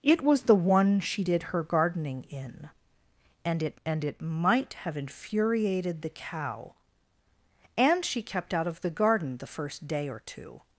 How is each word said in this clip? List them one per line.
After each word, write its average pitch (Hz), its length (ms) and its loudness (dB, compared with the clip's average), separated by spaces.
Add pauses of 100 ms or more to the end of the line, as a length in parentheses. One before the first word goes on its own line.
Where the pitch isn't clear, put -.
It 320 180 4
was 285 220 4
the 220 120 8
one 196 440 4
she - 240 -4
did 175 240 0
her 170 180 -2
gardening 160 680 0
in, 135 400 -12 (720)
and 165 180 -2
it - 220 -4
and 156 200 -2
it 147 200 -4
might 170 520 2
have 156 220 -6
infuriated 185 1040 -2
the 160 80 -4
cow. 135 640 -8 (1000)
And 330 280 4
she - 180 -4
kept - 320 -4
out 165 140 2
of 165 120 -6
the 175 100 -2
garden 165 480 2
the 131 80 -10
first 147 400 -8
day 147 220 -4
or 120 120 -8
two. - 420 -16 (160)